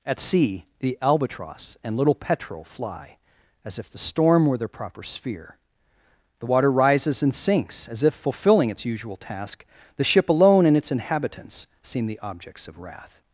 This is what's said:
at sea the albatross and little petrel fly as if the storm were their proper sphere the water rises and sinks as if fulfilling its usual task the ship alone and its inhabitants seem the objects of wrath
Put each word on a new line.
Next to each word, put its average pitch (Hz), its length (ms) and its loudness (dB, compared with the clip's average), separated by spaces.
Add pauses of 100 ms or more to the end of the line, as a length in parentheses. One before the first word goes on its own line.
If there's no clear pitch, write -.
at 135 140 -4
sea 113 460 0 (140)
the 131 220 -4
albatross 131 800 -4
and 110 120 -6
little 139 200 2
petrel - 480 -6
fly - 540 -12 (460)
as 101 140 -10
if - 140 -12
the - 80 -16
storm 165 480 4
were 131 100 0
their 110 100 -6
proper 101 360 -14
sphere 90 540 -12 (800)
the 120 80 -10
water 131 260 4
rises 135 500 2
and 139 120 2
sinks - 560 -2
as 117 120 -6
if 151 120 2
fulfilling 160 560 2
its - 160 -10
usual 110 320 -8
task - 480 -12 (320)
the 139 80 0
ship - 240 4
alone 185 360 6
and 151 120 6
its - 140 -2
inhabitants - 760 -6 (140)
seem 117 240 -4
the 110 160 -8
objects 87 460 -14
of 76 100 -18
wrath - 420 -18 (140)